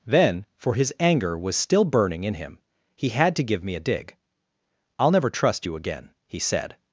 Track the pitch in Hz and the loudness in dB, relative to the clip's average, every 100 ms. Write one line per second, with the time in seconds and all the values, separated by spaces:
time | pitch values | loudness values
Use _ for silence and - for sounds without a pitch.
0 | - 147 151 87 - _ - 117 135 - | 4 4 4 2 -10 _ -2 0 -2 2
1 | 170 160 90 82 92 - - 190 190 127 | 2 2 0 -2 -4 -4 2 2 4 2
2 | 95 85 101 85 73 62 _ _ _ _ | 2 0 -4 -6 -10 -14 _ _ _ _
3 | 131 113 170 160 120 101 92 85 82 101 | -4 0 0 0 -2 -2 -2 -4 -2 -4
4 | - _ _ _ _ _ _ _ _ - | -6 _ _ _ _ _ _ _ _ 0
5 | 139 185 131 - 131 - 90 80 85 71 | 2 4 2 0 0 0 -6 -6 -6 -8
6 | 67 _ _ 87 - 92 80 - _ | -12 _ _ -8 -2 -2 -4 -14 _